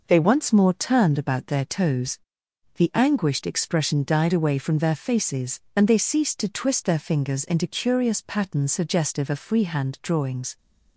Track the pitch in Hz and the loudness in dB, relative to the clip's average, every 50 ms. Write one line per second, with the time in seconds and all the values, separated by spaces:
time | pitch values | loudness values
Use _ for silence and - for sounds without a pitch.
0 | _ _ 175 170 151 190 240 302 - - 226 208 190 185 180 _ - - 254 254 | _ _ 4 4 6 4 2 2 2 2 4 4 4 4 2 _ -2 0 2 4
1 | 214 160 143 147 143 - 131 127 - - 147 139 131 _ - - 190 156 131 123 | 4 4 2 0 0 -2 -2 -4 -2 -2 -2 -2 -2 _ -2 -2 0 0 0 -2
2 | 123 127 - _ _ _ _ _ _ _ _ _ _ _ _ - 175 - - - | -4 -6 -8 _ _ _ _ _ _ _ _ _ _ _ _ 0 0 2 4 2
3 | 254 294 294 226 170 147 139 - - - - - - _ - 160 147 - 156 143 | 2 2 2 2 0 0 -2 -2 -6 -6 -6 -6 -4 _ 0 0 0 2 0 0
4 | 139 - 160 151 160 170 180 170 156 151 143 135 - - 156 151 160 160 156 - | 0 2 2 2 2 2 2 2 0 0 0 -2 0 0 0 0 2 0 -2 -2
5 | - - 247 220 - - 143 131 127 127 - - _ - _ 202 208 202 233 202 | -2 -2 -2 -2 -2 -2 -4 -6 -6 -6 -8 -12 _ -4 _ 2 4 4 4 2
6 | - - - 302 302 - - - - 190 _ - - 269 262 - - - 170 151 | 2 0 -2 -2 -2 -2 -4 -4 -6 -6 _ -4 -2 -2 -2 -2 -2 -2 -2 -2
7 | - - 165 147 135 135 135 135 - - 175 156 185 - - - - 240 254 254 | 0 -2 -2 0 0 -2 -4 -6 -2 -2 -2 -2 -2 -4 -6 -4 -2 0 0 0
8 | 247 233 214 - _ - - 208 196 - - 143 143 143 - - 175 151 - 175 | 0 0 -2 -4 _ -6 -4 -4 -4 -2 -2 -2 -2 0 -2 -4 -4 -2 0 -2
9 | 151 - - - 139 135 147 143 - - 220 226 214 170 160 147 135 135 131 _ | -2 -2 -4 -4 -4 -4 -4 -6 -4 -2 0 0 0 0 -2 -4 -4 -4 -6 _
10 | - - 170 156 139 131 127 127 127 - - _ _ _ _ _ _ _ _ | -4 -2 -2 -2 -2 -4 -6 -6 -8 -10 -12 _ _ _ _ _ _ _ _